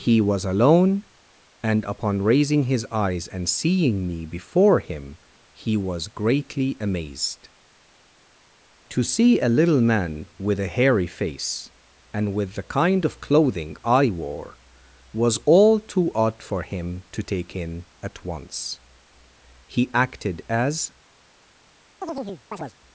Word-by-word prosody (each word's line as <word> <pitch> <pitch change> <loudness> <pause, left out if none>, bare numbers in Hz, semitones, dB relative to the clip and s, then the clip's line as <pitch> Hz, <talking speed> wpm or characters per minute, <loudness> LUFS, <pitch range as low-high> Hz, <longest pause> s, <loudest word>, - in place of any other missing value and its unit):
He 115 -2 +4
was 100 -2 +1
alone 170 - +4 0.6
and, 110 -1 0
upon 100 -1 -3
raising 145 +6 +4
his 125 -3 -1
eyes 95 -6 -2
and 90 -2 -6
seeing 130 - +1
me 85 -2 -7
before 175 - +3
him, 70 -1 -11 0.3
he 110 - -4
was 90 -5 -3
greatly 135 +5 -1
amazed. 85 -10 -4 1.4
To 125 - 0
see 235 - +4
a 120 - +2
little 155 +3 +4
man 90 -10 0
with 100 0 -2
a 95 - -3
hairy 125 -7 +3
face 80 -5 -5 0.4
and 105 -1 -2
with 100 -1 -4
the - - -6
kind 185 0 +1
of 155 - -2
clothing 125 - +1
I 125 +3 +4
wore, 75 - -9 0.5
was 115 0 +1
all 205 +7 +7
too 185 -5 -1
odd 110 0 0
for 95 -3 -5
him 90 -1 -8
to 110 - -6
take 95 -3 -6
in 85 0 -8 0.2
at - - -11
once. - - -7 0.9
He 125 +1 -1
acted 120 -8 -1
as 125 +8 -1
110 Hz, 125 wpm, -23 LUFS, 90-135 Hz, 1.4 s, all